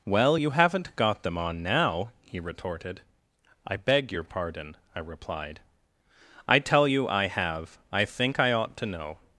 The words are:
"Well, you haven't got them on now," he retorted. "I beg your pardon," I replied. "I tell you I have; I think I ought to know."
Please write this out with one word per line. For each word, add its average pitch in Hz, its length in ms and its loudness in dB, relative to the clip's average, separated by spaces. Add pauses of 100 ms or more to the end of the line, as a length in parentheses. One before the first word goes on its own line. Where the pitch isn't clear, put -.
"Well, 117 280 4
you 151 180 0
haven't 170 440 2
got 107 280 2
them 87 140 -2
on 85 240 -4
now," 104 520 0 (100)
he 92 160 -10
retorted. 87 640 -10 (680)
"I 98 80 -2
beg 131 380 0
your 85 120 -4
pardon," 82 540 -8 (180)
I 90 40 -6
replied. 78 600 -10 (880)
"I 135 120 6
tell 147 280 4
you 135 220 2
I 98 200 0
have; 82 520 -2 (140)
I 101 120 2
think 127 320 -2
I 127 140 4
ought 113 240 0
to 117 120 -6
know." 80 320 -8 (200)